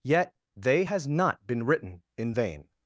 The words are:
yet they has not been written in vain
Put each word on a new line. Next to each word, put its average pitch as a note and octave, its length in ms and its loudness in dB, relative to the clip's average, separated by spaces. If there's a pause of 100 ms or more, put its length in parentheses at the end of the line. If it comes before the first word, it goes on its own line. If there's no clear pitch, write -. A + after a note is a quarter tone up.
yet E3 300 0 (220)
they C3 280 2
has F3+ 240 -4
not D#3 400 0
been A#2 180 -2
written F#2 380 -2 (140)
in A2+ 180 -4
vain E2+ 360 -4 (160)